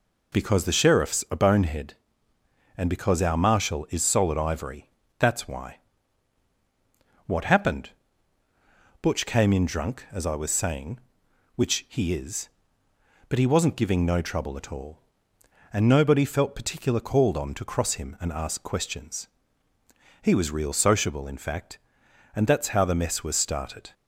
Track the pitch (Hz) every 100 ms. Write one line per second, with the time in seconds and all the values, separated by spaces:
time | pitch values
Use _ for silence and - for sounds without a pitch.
0 | _ _ _ 101 - 98 90 - 160 135
1 | 71 - - - 98 104 87 76 69 _
2 | _ _ _ _ _ _ _ - 90 87
3 | - 85 90 82 95 110 - 73 78 87
4 | - 113 90 76 78 78 69 71 _ _
5 | _ _ 123 - - 64 64 - _ _
6 | _ _ _ _ _ _ _ _ _ _
7 | _ _ - 85 - 202 131 69 - _
8 | _ _ _ _ _ _ _ _ _ _
9 | 165 - - 120 104 95 90 - 78 -
10 | - 101 82 76 78 - 90 71 73 127
11 | _ _ _ _ _ - 120 - - -
12 | 85 85 67 104 - _ _ _ _ _
13 | _ _ _ 127 127 156 165 - 104 90
14 | 85 87 82 85 69 69 - 67 71 80
15 | _ _ _ _ _ _ _ 104 113 135
16 | 151 143 139 - 139 - - - - 117
17 | - 135 123 76 69 - 101 - - -
18 | 67 80 85 78 80 - - 98 - -
19 | 73 - - _ _ _ _ _ _ _
20 | _ _ - 127 78 78 73 - 101 107
21 | - 73 69 69 - 76 _ - _ _
22 | _ _ _ - 107 147 - 101 92 85
23 | 82 - 80 - - 73 65 - - _